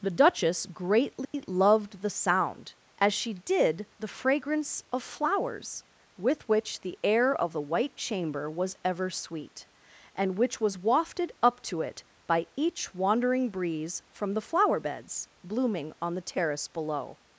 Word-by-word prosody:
The 195 - 0
Duchess 180 - +5
greatly 225 - 0
loved 200 +1 +4
the 210 - -1
sound, 195 - +1 0.3
as 200 +1 +5
she 215 +2 -1
did 195 - +1
the 215 - -5
fragrance 285 +5 0
of 255 0 -2
flowers 400 - -2 0.3
with 250 +6 0
which 215 0 +1
the 185 - -7
air 245 +6 +5
of 170 -2 -1
the 155 - -3
White 200 - -1
Chamber 155 -9 -3
was 185 +4 -3
ever 185 0 0
sweet, 165 -3 -8 0.5
and 190 -1 0
which 240 +1 +1
was 205 -3 +1
wafted 325 - +1
up 245 0 +6
to 170 -4 -3
it - - -7 0.2
by 165 0 +2
each 330 - -2
wandering 245 +7 +2
breeze 170 -3 -4
from 200 -1 -4
the 220 - 0
flower 370 - +3
beds - - -6 0.2
blooming 200 - -2
on 170 0 -2
the 185 - -4
terrace 155 -4 -2
below. 155 -3 -5
200 Hz, 150 wpm, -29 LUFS, 175-250 Hz, 0.5 s, up